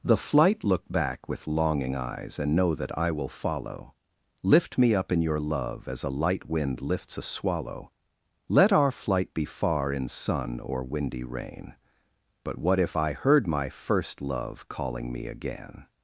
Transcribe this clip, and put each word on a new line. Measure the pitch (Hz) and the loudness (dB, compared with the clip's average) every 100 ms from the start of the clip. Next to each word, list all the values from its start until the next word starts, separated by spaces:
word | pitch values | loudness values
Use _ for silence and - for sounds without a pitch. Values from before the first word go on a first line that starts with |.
THE | - 110 | 4 2
FLIGHT | - 147 160 214 | 6 6 6 4
LOOK | 104 90 _ | 2 0 _
back | 90 69 - - | 0 0 -4 -6
with | 67 | -6
longing | - 78 80 73 65 | -2 0 2 2 0
eyes | 67 62 52 50 - | -2 -4 -6 -8 -4
and | 73 | 2
know | 80 90 | 4 2
that | 80 76 - | 0 -4 -2
I | 85 | -2
will | 76 67 | -2 -6
follow, | - - 76 53 50 - _ _ _ _ _ | -4 -4 -4 -6 -10 -14 _ _ _ _ _
Lift | 95 156 - - | 6 6 6 4
me | 123 | 4
up | 101 - | 4 2
in | 85 | 2
your | 82 76 | 2 0
love | 76 76 60 55 65 | 0 -2 -2 -6 -8
as | 65 | -4
a | 71 | -4
light | 67 85 92 - | 0 0 0 -2
wind | 80 69 64 | 0 0 -2
lifts | 69 90 - - | -2 -4 -4 -8
a | |
swallow, | - - 98 87 58 53 - _ _ _ _ _ - | -6 -4 -2 -2 -4 -10 -12 _ _ _ _ _ 0
Let | 110 208 | 4 6
our | 180 143 | 4 2
flight | - - 95 92 | -2 -2 0 0
be | - | -4
far | 73 - 92 78 69 | -4 -2 0 0 0
in | 69 65 | -2 -4
sun | - - 76 60 60 | -4 -2 -2 -2 -6
or | 53 65 | -4 -6
windy | 65 76 69 64 | -4 -2 -2 -4
rain | 64 62 50 50 50 - _ _ _ _ _ _ | -6 -8 -8 -12 -14 -18 _ _ _ _ _ _
BUT | 69 64 | -10 -2
WHAT | 78 95 | 2 4
IF | 87 82 | 2 2
I | 78 | 0
HEARD | 71 135 147 90 | 0 4 4 4
MY | 76 69 | 0 -2
FIRST | - - 101 85 - | -8 0 0 0 -6
LOVE | 69 64 57 55 - | -4 -2 -4 -8 -10
CALLING | - 67 60 60 | -6 -4 -4 -6
ME | 60 57 | -6 -6
AGAIN? | 58 69 57 50 - - _ | -6 -6 -8 -12 -16 -20 _